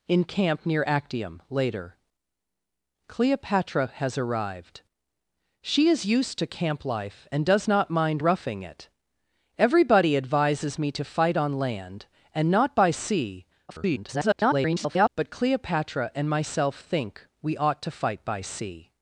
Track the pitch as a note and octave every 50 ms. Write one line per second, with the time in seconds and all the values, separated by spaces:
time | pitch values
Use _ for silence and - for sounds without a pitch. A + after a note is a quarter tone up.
0 | _ - F3+ F3+ F3 - - G3+ G3 E3 D3+ - - E3 D#3 D#3 C#3+ - D3 C#3+
1 | - - - A#2+ G#2 F2 E2 E2 _ _ C3 C#3 C3+ B2 - G2 F2 F#2 - _
2 | _ _ _ _ _ _ _ _ _ _ _ _ _ _ _ _ _ _ _ _
3 | _ - - - A#3 C4+ C#4 C4 - - G#3 F#3+ F3 - - D#3 C3 A#2+ - -
4 | C#3 C3 - C#3+ B2+ A#2+ A#2+ A2+ G#2+ G2 F#2+ F2+ F2 - _ - _ _ _ _
5 | _ _ _ _ _ _ _ _ _ _ _ _ _ - - C#4+ D4+ E4+ E4 A#3+
6 | - G3 A3+ B3+ C4 - - - E3 - - - F3+ D#3 D3 - - C3+ A#2 G#2+
7 | G2+ G2+ - - - - C#3 D3 D3+ F3+ F#3+ G#3 - G#3+ G3+ G3+ F#3+ - E3 E3
8 | D#3+ D#3 D#3 D3 D3 E3 F#3 - - B2+ G#2+ G2 F#2 E2 - - - _ _ _
9 | _ _ _ _ _ _ _ _ _ _ _ - G3 A#3+ C#4+ F4 E4 A#3 A#3 G3
10 | F3+ D#3+ C#3+ C3+ C3 B2 D3+ D3 D3 D3 D3 C#3+ - D3 - - D3+ C#3+ - -
11 | C#3+ - - - E3 E3+ E3+ E3 D3 D3 C#3+ C3+ C3+ B2+ A2+ G2 F#2 F#2 F#2+ G2+
12 | - _ _ _ _ _ _ D#3 D#3 E3 F#3 G#3 C4 C4+ _ A#3 G3 F3 D3+ -
13 | - - F3+ E3+ B2 G2+ F#2+ F#2 - _ _ _ _ - - D#2+ D#2+ F#3+ D3 F#2+
14 | G#2 - - C#3 D#3+ G#3+ G3+ - G#3 B3+ - C#3 C3+ D#3+ E3 F3 - D3 - F3
15 | G3+ A3+ _ - D#3 - - - B3 B3+ C4+ B3+ - - F3 D#3 D3+ - - C#3+
16 | A#2+ B2 _ C#3 D3 D3+ D3+ D3+ D3+ - - E3 C#3+ C#3 - - - _ - D#3+
17 | B2 G2 _ - - _ _ _ - D3+ D#3 - D3 D3+ C#3 _ - E3+ - -
18 | - A#2+ G#2+ - _ - A2 G2 F#2+ - - - A#2 G2 F2 E2 E2+ _ _ _